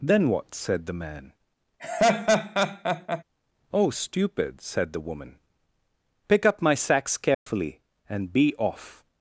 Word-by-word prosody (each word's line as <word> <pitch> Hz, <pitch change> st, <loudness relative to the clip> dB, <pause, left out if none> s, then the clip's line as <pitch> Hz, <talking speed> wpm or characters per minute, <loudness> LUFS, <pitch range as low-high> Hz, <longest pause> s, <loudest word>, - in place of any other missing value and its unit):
"'Then 180 Hz, +1 st, +4 dB
what?' -, -, -2 dB
said 85 Hz, -2 st, -3 dB
the 90 Hz, -2 st, -6 dB
man. 75 Hz, -5 st, -11 dB, 2.4 s
"'Oh, 200 Hz, 0 st, +4 dB
stupid!' 185 Hz, -, -3 dB
said -, -, -3 dB
the 80 Hz, -, -8 dB
woman. 80 Hz, -4 st, -11 dB, 0.9 s
'Pick 205 Hz, +1 st, +4 dB
up 205 Hz, -1 st, +5 dB
my 155 Hz, -3 st, +5 dB
sacks 135 Hz, 0 st, +2 dB
carefully -, -, -2 dB, 0.3 s
and 100 Hz, -3 st, -6 dB
be 145 Hz, +2 st, +5 dB
off." -, -, -5 dB
135 Hz, 115 wpm, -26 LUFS, -, 2.4 s, up